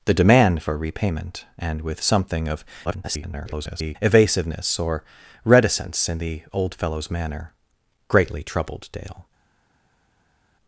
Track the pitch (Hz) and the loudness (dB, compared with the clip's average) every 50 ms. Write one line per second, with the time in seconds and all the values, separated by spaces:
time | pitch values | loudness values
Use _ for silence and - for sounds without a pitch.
0 | _ - 95 - 87 98 117 131 117 95 87 78 - - 76 76 80 78 - - | _ 2 4 6 6 8 8 8 8 6 4 0 -2 -4 -4 -4 -4 -6 -4 -4
1 | 107 98 80 78 82 85 - - - _ _ - - 82 78 78 80 80 76 - | -4 -2 -2 -4 -8 -10 -12 -16 -18 _ _ -8 -6 -4 -4 -4 -4 -6 -6 -4
2 | - - - 98 92 - 87 80 80 78 78 - - - - - - - 92 92 | -2 0 2 2 2 0 -2 -4 -2 -2 -4 -6 -8 -20 -20 -8 -8 -8 -6 -6
3 | - - - 76 76 85 82 - 78 - 78 76 - - - - 80 78 76 - | -8 -8 -8 -8 -8 -8 -10 -10 -8 -8 -8 -8 -8 -8 -8 -6 -6 -8 -6 -2
4 | 107 107 95 113 110 104 - 95 80 82 78 - - - - - 85 80 80 76 | 0 6 6 6 6 6 2 -2 -2 -4 -6 -6 -6 -6 -4 -2 -2 -2 -2 -4
5 | _ _ - - - - - - _ 107 120 123 110 98 - - - 87 82 - | _ _ -20 -20 -20 -20 -20 -6 _ 6 6 6 6 4 -2 -4 -6 -8 -6 -6
6 | - - 85 82 85 82 80 76 - - - 101 95 90 - - 87 80 78 78 | -4 -4 -4 -4 -4 -6 -6 -8 -12 -6 -4 -2 -2 -2 -4 -4 -4 -4 -4 -6
7 | 76 - 85 85 85 78 73 78 80 - _ _ _ _ _ _ _ _ _ _ | -6 -6 -6 -6 -6 -6 -8 -10 -12 -14 _ _ _ _ _ _ _ _ _ _
8 | _ _ - 101 87 - 76 76 73 - - 87 80 - 73 - - - - - | _ _ 4 4 4 4 -4 -10 -10 -4 -4 -4 -4 -4 -8 -12 -14 -14 -14 -14
9 | - - - - - _ _ _ _ _ _ _ _ _ _ _ _ _ _ _ | -14 -14 -16 -18 -20 _ _ _ _ _ _ _ _ _ _ _ _ _ _ _
10 | _ _ _ _ _ _ _ _ _ _ _ _ _ | _ _ _ _ _ _ _ _ _ _ _ _ _